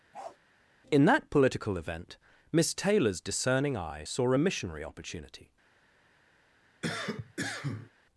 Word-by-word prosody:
In 145 -1 +7
that 300 - +5
political 125 - +2
event 85 +1 -10 0.3
Miss 160 -1 +3
Taylor's 170 - +2
discerning 130 +7 0
eye 75 -7 -9
saw 125 - 0
a 130 - +4
missionary 105 - -1
opportunity. - - -13
130 Hz, 90 wpm, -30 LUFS, 90-150 Hz, 0.3 s, In